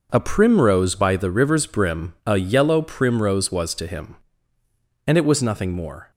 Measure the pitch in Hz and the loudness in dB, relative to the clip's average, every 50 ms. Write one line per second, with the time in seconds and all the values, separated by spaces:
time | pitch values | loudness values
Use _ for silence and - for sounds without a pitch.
0 | _ _ - 120 - - - - 208 240 233 196 131 104 95 92 92 90 - - | _ _ -2 -2 -2 0 2 4 4 4 6 4 4 4 4 2 2 0 0 0
1 | 101 95 95 90 98 92 87 110 139 143 160 156 - - - 107 98 85 82 82 | 0 0 0 0 -2 -2 0 0 0 0 0 -2 -2 -4 -2 -2 -2 0 -2 -6
2 | 80 87 - _ _ 113 104 98 92 90 113 135 143 151 160 160 156 - - - | -8 -12 -14 _ _ -2 0 0 0 0 2 2 2 2 2 0 -2 -4 -4 -2
3 | 135 123 120 113 107 101 98 98 92 - 92 87 85 82 - - 85 80 87 78 | -2 0 0 0 0 0 0 0 -2 -2 -4 -4 -4 -4 -6 -10 -8 -8 -8 -10
4 | 85 - - - _ _ _ _ _ _ _ _ _ _ _ _ _ _ _ _ | -10 -14 -20 -20 _ _ _ _ _ _ _ _ _ _ _ _ _ _ _ _
5 | _ - 151 175 151 147 147 - 127 113 104 - 101 92 90 90 85 76 69 85 | _ 2 2 2 4 2 0 2 0 -4 -2 -4 -4 -4 -4 -6 -8 -10 -12 -16
6 | - _ _ | -18 _ _